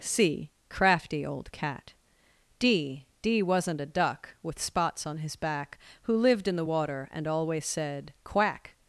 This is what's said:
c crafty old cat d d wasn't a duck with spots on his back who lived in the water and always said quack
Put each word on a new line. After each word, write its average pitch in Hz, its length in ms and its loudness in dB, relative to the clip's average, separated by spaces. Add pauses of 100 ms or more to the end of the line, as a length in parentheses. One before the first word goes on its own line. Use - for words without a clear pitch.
c 160 480 2 (200)
crafty 165 560 2
old 143 260 -8
cat - 420 -8 (640)
d 147 460 2 (160)
d 220 220 2
wasn't 180 360 2
a 143 60 -4
duck 156 440 -2 (120)
with - 180 -8
spots - 460 -2
on 156 140 -6
his 156 160 -6
back 151 420 -4 (260)
who 226 140 2
lived 226 300 4
in 185 80 0
the 165 100 -2
water 147 480 -2
and 156 160 -6
always 160 380 -2
said 143 480 -6 (100)
quack 202 520 -2 (120)